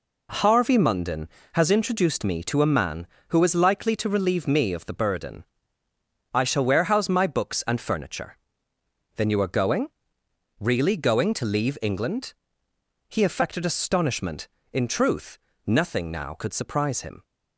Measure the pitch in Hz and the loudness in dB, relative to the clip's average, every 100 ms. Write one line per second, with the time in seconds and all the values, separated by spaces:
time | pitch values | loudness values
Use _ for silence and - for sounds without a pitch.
0 | _ _ _ - 208 233 240 247 143 92 | _ _ _ 0 4 4 4 4 4 2
1 | 87 78 78 - _ - 160 208 214 226 | -2 -4 -8 -14 _ 0 4 2 0 0
2 | 170 - 101 85 - 143 151 135 90 78 | 0 0 -2 -2 -2 2 4 2 0 -4
3 | 87 _ _ 165 175 175 180 202 226 220 | -12 _ _ 2 4 4 2 2 -2 -2
4 | 208 202 185 180 143 151 107 85 - 90 | -2 0 0 0 0 0 0 -2 -8 -2
5 | 107 90 69 52 - _ _ _ _ _ | -2 -2 -6 -12 -18 _ _ _ _ _
6 | _ _ _ 123 131 147 127 143 175 214 | _ _ _ -2 0 0 2 2 2 0
7 | 185 185 185 123 - - - 120 - 87 | 2 0 2 -2 -4 -4 -2 -4 -2 -6
8 | 69 - - - _ _ _ _ _ _ | -6 -10 -12 -16 _ _ _ _ _ _
9 | _ - 107 104 95 110 98 156 294 _ | _ -2 0 2 2 0 2 0 -2 _
10 | _ _ _ _ _ _ 104 123 151 208 | _ _ _ _ _ _ 0 2 2 2
11 | 131 113 185 220 113 104 117 143 107 95 | 2 2 2 -2 -2 0 0 -2 -4 -2
12 | 117 233 - _ _ _ _ _ _ _ | -2 -4 -8 _ _ _ _ _ _ _
13 | _ - 196 - - - 170 - - 180 | _ 0 0 2 -4 -2 -4 -4 0 0
14 | 156 - 90 78 - _ _ 135 120 - | 0 -2 -6 -8 -14 _ _ -4 -4 0
15 | 262 113 - - _ _ - 120 175 101 | 0 0 -6 -20 _ _ 0 0 2 -4
16 | 85 82 71 - 107 - 117 147 147 123 | -4 -6 -8 -8 -8 -6 -4 -2 -2 -4
17 | 78 - _ _ _ | -8 -14 _ _ _